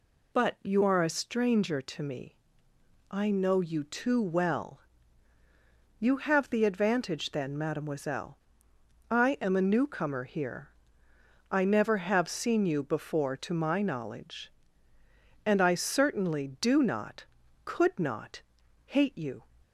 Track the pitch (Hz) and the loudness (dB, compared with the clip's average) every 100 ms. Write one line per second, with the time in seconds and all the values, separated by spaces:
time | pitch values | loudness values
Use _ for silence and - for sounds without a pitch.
0 | _ _ _ 254 226 - 190 196 196 185 | _ _ _ 0 0 0 0 2 4 4
1 | 165 - - 240 247 226 175 143 - - | 2 -2 -6 -2 2 2 2 -2 -4 -8
2 | 143 123 - _ _ _ _ _ _ _ | -8 -8 -12 _ _ _ _ _ _ _
3 | _ 196 208 196 185 190 165 160 143 - | _ -4 0 2 2 2 0 -4 -6 -6
4 | 247 247 196 170 175 135 - - _ _ | -2 0 0 2 2 0 -4 -16 _ _
5 | _ _ _ _ _ _ _ _ _ _ | _ _ _ _ _ _ _ _ _ _
6 | 226 269 277 294 262 233 214 185 208 247 | 0 0 2 2 2 2 2 2 2 2
7 | 240 151 - 156 135 143 156 151 151 143 | -2 -6 -4 -6 -4 -4 -4 -4 -6 -6
8 | 156 123 - - _ _ _ _ _ _ | -6 -6 -8 -16 _ _ _ _ _ _
9 | _ 233 254 - 196 190 190 220 285 - | _ 2 2 0 0 2 4 2 0 -2
10 | 156 131 131 165 127 131 139 _ _ _ | -4 -4 -6 -6 -6 -8 -16 _ _ _
11 | _ _ _ _ _ 190 190 208 208 214 | _ _ _ _ _ 0 4 4 4 0
12 | 175 190 170 - 240 226 190 147 139 151 | 2 0 0 -4 0 2 2 0 0 -4
13 | - 165 135 131 - 170 160 180 202 127 | 0 0 0 -4 -4 -2 0 0 0 -2
14 | 110 117 - - - _ _ _ _ - | -6 -12 -14 -16 -18 _ _ _ _ -20
15 | - _ _ - - 202 180 175 - - | -20 _ _ -8 0 4 4 2 -2 0
16 | 285 - 185 151 139 135 233 285 233 110 | 0 0 -2 -2 -6 -2 2 4 2 0
17 | 113 - - _ _ _ - - 349 - | -6 -16 -20 _ _ _ -12 2 2 2
18 | 151 110 120 - _ _ _ _ _ 269 | -4 -4 -10 -18 _ _ _ _ _ 0
19 | 277 - 151 120 - - _ | 0 -2 -8 -10 -16 -20 _